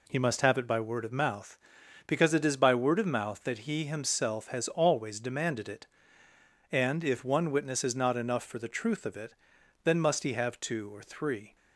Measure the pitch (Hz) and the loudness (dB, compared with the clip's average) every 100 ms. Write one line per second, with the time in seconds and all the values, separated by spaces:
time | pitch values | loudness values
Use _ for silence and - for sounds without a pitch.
0 | _ 135 123 - 135 131 120 113 110 117 | _ 0 2 4 4 4 0 -2 -2 -4
1 | 110 131 147 104 - - _ - - - | -4 -2 -2 -4 -12 -20 _ -20 -20 -20
2 | - 151 160 160 151 135 135 123 131 170 | -4 4 4 6 2 6 6 6 4 2
3 | 196 120 104 101 - 113 123 151 147 156 | 2 0 -2 -4 -6 -6 -6 -6 -4 -4
4 | 135 - 123 110 - 127 - - 170 131 | -2 0 0 -2 -6 -6 -4 4 4 4
5 | 110 107 123 131 170 123 104 101 - _ | -2 -8 -6 -2 -2 -4 -6 -10 -14 _
6 | _ - - - _ _ _ 139 127 156 | _ -20 -20 -20 _ _ _ 0 0 0
7 | 160 120 123 143 170 143 139 127 135 123 | 0 0 2 0 2 0 -2 -2 -2 0
8 | 127 120 120 123 - 117 113 - 233 214 | 0 0 -2 -2 -4 -10 -8 -4 -2 -2
9 | 110 98 110 _ _ _ _ _ 165 165 | -4 -8 -14 _ _ _ _ _ 0 4
10 | 156 139 147 117 120 - - 113 101 104 | 2 2 -2 -2 -2 -4 -6 -6 -6 -14
11 | - - 151 110 107 _ _ | -16 -6 -4 -4 -8 _ _